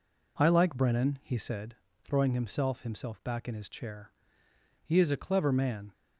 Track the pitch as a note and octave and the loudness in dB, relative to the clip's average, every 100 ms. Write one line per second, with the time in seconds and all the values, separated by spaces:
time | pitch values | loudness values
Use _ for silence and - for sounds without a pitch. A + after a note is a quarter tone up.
0 | _ _ _ - D#3 E3+ F3+ B2 C3 A#2 | _ _ _ 2 4 6 4 2 2 4
1 | C3 C#3 _ B2 - G#2+ A2 - _ _ | 2 -2 _ -4 -4 -6 -8 -16 _ _
2 | - C#3 C3+ B2 A#2 - C3+ B2+ A#2 A2 | -2 0 2 0 -2 -2 -2 -2 -8 -6
3 | A#2+ G#2+ - A#2+ - A2 G2+ - A#2 G#2 | -8 -8 -6 -6 -6 -8 -10 -10 -10 -12
4 | G2+ _ _ _ _ _ _ _ _ E3+ | -18 _ _ _ _ _ _ _ _ 2
5 | E3+ C#3+ - F#3+ D3 C3 C3+ G#2+ G2+ _ | 2 0 0 0 2 2 0 -4 -10 _
6 | _ | _